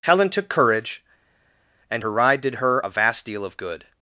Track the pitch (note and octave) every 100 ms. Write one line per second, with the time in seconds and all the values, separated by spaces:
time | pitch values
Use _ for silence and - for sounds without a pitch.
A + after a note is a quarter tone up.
0 | - F#3 G3 G3+ F#3+ - A#2+ A2 A#2+ -
1 | _ _ _ _ _ _ _ _ _ A2+
2 | A2 G#2+ B2 C3+ C3+ A#2+ B2+ B2+ G2 G#2
3 | A2 A#2 - G#2 F#2+ - F#2 D#2+ - _